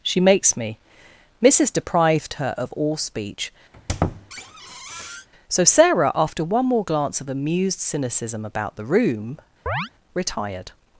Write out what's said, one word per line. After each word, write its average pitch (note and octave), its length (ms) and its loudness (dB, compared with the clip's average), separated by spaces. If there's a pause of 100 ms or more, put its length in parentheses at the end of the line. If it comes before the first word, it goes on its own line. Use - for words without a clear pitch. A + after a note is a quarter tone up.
She - 160 -2
makes F#3+ 380 4
me" A2 220 -8 (600)
Missus C#4 280 6
deprived D#3+ 680 0
her C3 220 -4
of B2+ 160 -6
all D3+ 240 -2
speech, - 560 -8 (1900)
so - 160 0
Sarah, A3+ 500 6
after D#3+ 300 0
one A3+ 220 0
more A#3+ 180 0
glance D3+ 360 -2
of C3 80 -10
amused E3 520 -2
cynicism A#2 680 -4
about G#2+ 300 -6
the G#2+ 100 -10
room, C3 540 0 (760)
retired. G2+ 560 -8 (300)